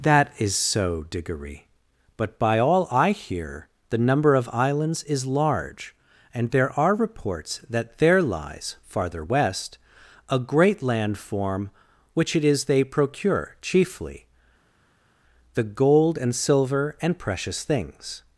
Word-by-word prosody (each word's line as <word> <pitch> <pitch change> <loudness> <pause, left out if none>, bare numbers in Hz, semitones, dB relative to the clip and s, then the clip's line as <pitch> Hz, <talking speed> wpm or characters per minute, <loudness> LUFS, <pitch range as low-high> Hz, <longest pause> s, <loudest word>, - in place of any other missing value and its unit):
"That 145 -2 +5
is 100 -4 0
so, 90 -7 +1
Diggory; 75 -5 -10 0.5
but - - -5
by 110 0 +3
all 175 +9 +3
I 195 +4 +4
hear 85 - -9 0.2
the 115 - -1
number 135 +5 +4
of 130 -3 +2
islands 145 +7 -1
is 140 -3 -3
large, 140 -2 -2 0.4
and 120 -1 -3
there 135 0 +3
are 180 +8 +4
reports 130 - -5
that 115 0 -5
there 180 +5 +6
lies, 80 - -6
farther 85 -3 -5
west, 75 - -1 0.5
a 135 - +1
great 160 - +3
land 110 -5 -1
form 100 -1 -5 0.4
which 165 +1 0
it 160 - +1
is 145 -2 +3
they 135 -2 +3
procure, 145 +8 -1
chiefly, 185 -1 -1 1.3
the 120 - 0
gold 145 +9 +4
and 120 -3 -2
silver 140 +3 +1
and 165 +1 -1
precious 95 -6 -5
things. - - -5
130 Hz, 135 wpm, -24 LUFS, 105-150 Hz, 1.3 s, there